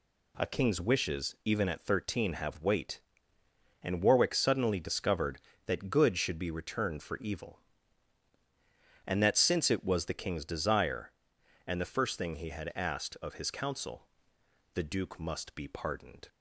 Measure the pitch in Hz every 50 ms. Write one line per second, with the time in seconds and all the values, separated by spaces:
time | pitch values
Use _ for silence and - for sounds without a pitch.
0 | _ _ _ _ _ _ _ - 87 - - - 135 117 95 85 87 104 131 131
1 | - - 71 69 71 - - _ _ 107 107 104 101 90 80 - _ - 101 90
2 | - - - 127 113 92 78 - - 73 - 76 78 95 107 87 - - - -
3 | _ _ _ _ _ _ _ _ _ _ _ _ _ _ _ _ - - 90 87
4 | 92 110 127 123 110 - - - - 131 135 135 123 113 104 92 80 - - -
5 | - 101 98 80 78 71 69 - _ - _ _ _ - 95 85 98 98 98 143
6 | 156 123 92 85 - - 87 80 90 85 80 82 - - - - 107 87 78 73
7 | - - - - - 107 98 87 - - - _ _ _ _ _ _ _ _ _
8 | _ _ _ _ _ _ _ _ _ _ _ _ _ _ _ _ _ _ _ _
9 | _ - 95 101 104 107 - - - - 175 170 - - 120 - - 92 92 85
10 | - - - - - 98 87 80 73 - 85 80 80 101 110 104 92 71 64 58
11 | - - _ _ _ _ _ _ _ _ _ _ _ - 90 90 90 - - 131
12 | 131 - - - 98 85 80 73 82 80 76 80 78 78 - - 92 85 73 -
13 | - - - - - 76 - - 76 - - - 139 143 139 - - - - -
14 | _ _ _ _ _ _ _ _ _ _ _ _ _ _ _ 95 82 76 - 95
15 | 92 - - - 82 82 78 - - - _ - 71 69 - - - 80 69 65
16 | - 64 58 - - - _ _